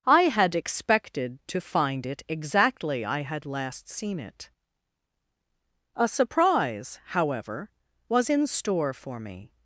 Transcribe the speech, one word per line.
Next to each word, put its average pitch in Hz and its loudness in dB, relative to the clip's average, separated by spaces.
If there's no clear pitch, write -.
I 311 8
had 214 2
expected - -2
to 185 -4
find 135 0
it 135 -6
exactly 160 0
I 131 -2
had 147 -6
last 135 -6
seen 202 -6
it. - -14
A 233 0
surprise, 240 0
however, 143 -2
was 240 2
in 294 2
store 165 0
for 127 -12
me. 101 -12